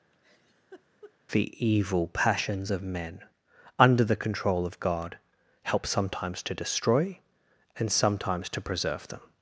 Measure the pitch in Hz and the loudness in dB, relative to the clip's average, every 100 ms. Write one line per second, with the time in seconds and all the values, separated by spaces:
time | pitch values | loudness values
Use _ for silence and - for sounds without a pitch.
0 | _ _ _ _ _ _ _ 381 _ _ | _ _ _ _ _ _ _ -20 _ _
1 | 415 _ _ 110 - - 117 107 92 92 | -20 _ _ 0 0 -2 2 2 2 0
2 | 85 - - - - 98 95 95 95 90 | 0 0 2 2 -2 -4 -2 -4 -4 -6
3 | 82 87 - _ _ _ - - 127 123 | -6 -12 -20 _ _ _ -16 6 6 8
4 | 110 104 113 101 104 90 87 - 92 85 | 4 2 0 -2 0 0 -2 -2 -2 -2
5 | 85 - _ _ _ _ - 104 - - | -6 -12 _ _ _ _ -2 -2 0 -2
6 | 98 - 90 87 - 92 85 - - 120 | -2 -4 -6 -6 -8 -6 -4 -2 2 2
7 | 185 185 _ _ _ _ _ - 110 - | 0 -8 _ _ _ _ _ -4 -2 2
8 | 107 101 - 87 90 - - 90 82 73 | 2 2 -2 -4 -4 -8 -4 -2 -2 -4
9 | - - - _ | -10 -14 -16 _